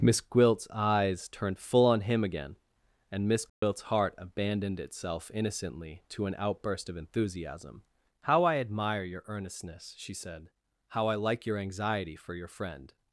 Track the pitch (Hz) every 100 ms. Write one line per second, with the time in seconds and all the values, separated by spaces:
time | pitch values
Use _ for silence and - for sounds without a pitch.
0 | 117 110 - 120 120 110 - 110 107 104
1 | 98 90 - - 101 95 - 123 123 113
2 | 98 117 101 82 71 - _ _ _ _
3 | _ 98 101 110 - _ 104 98 - 110
4 | 95 - 92 - 101 104 101 90 78 -
5 | 90 82 - 107 110 - 92 71 80 82
6 | _ - 101 92 104 92 - 92 - 85
7 | 82 117 107 90 78 71 71 98 _ _
8 | _ _ - 156 175 151 117 104 107 107
9 | 92 90 - 104 92 - 87 82 - -
10 | - 95 90 82 82 _ _ _ _ 113
11 | 110 107 110 117 117 104 98 95 104 107
12 | 87 73 - 87 87 - 95 71 67 _
13 | _